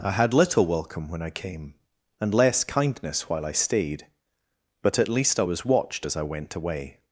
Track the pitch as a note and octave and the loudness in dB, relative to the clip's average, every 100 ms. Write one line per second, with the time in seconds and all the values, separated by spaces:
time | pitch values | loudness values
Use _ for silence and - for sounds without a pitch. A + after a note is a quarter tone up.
0 | G2 G2 A#2+ B2+ F3+ - F2 E2 D#2 - | 0 2 4 6 4 4 4 2 -2 -8
1 | D#2 E2+ E2 - F#2 F2 D2 - _ _ | -6 -6 -6 -8 -10 -10 -14 -16 _ _
2 | _ _ G#2+ G#2+ B2+ - - C#3+ C#3+ B2 | _ _ 2 4 4 4 -2 0 0 -2
3 | D#2 - - D#2+ D2+ D2 - A2+ D#2 D2 | -6 -6 -4 -4 -2 -2 0 0 0 -6
4 | - _ _ _ _ _ _ _ G2+ - | -10 _ _ _ _ _ _ _ 0 2
5 | A2 A#2 C#3 - F2+ E2+ B2 B2+ - - | 0 0 0 0 0 -2 2 0 0 -8
6 | D2+ D#2+ D2+ D2+ D2+ F2+ E2 D#2 C#2 _ | -6 -6 -6 -6 -8 -8 -6 -6 -8 _
7 | _ | _